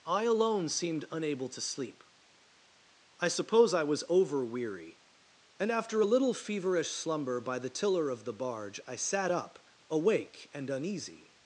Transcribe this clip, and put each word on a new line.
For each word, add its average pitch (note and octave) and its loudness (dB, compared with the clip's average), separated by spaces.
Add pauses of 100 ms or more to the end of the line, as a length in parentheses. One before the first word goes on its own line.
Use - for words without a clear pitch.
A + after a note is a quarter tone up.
'I F#3+ 0
alone A3 4
seemed D#3+ -2
unable D3 -2
to - -10
sleep. - -8 (1160)
I F3 0
suppose G#3+ 6
I E3+ 2
was D3 0
over D3 4
weary, A2+ -6 (640)
and G#3 0
after A3 0
a G#3+ 6
little B3 4
feverish F#3 0
slumber C#3 -2
by B2 -4
the B2+ -6
tiller F3+ 0
of A#2 -4
the A#2+ -6
barge G#2+ -6
I B2+ -8
sat F#3+ -2
up, - -2 (300)
awake D#3 0
and C#3 -6
uneasy... C3+ -6 (120)